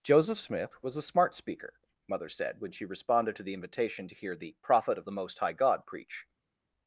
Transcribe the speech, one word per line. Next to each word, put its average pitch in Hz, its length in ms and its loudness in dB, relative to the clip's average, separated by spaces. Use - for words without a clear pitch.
Joseph 160 360 6
Smith - 420 -6
was 131 160 -6
a 151 40 -4
smart - 340 4
speaker, - 440 -10
mother 87 200 -4
said, - 320 -6
when 95 100 -8
she 104 140 -10
responded 110 500 0
to - 80 -12
the 98 100 -6
invitation 95 540 -4
to 90 100 -14
hear 92 220 -6
the 80 240 -12
"Prophet 113 380 2
of 87 80 -12
the 98 80 -8
Most 95 260 -6
High 87 140 0
God" 107 340 2
preach. - 400 -12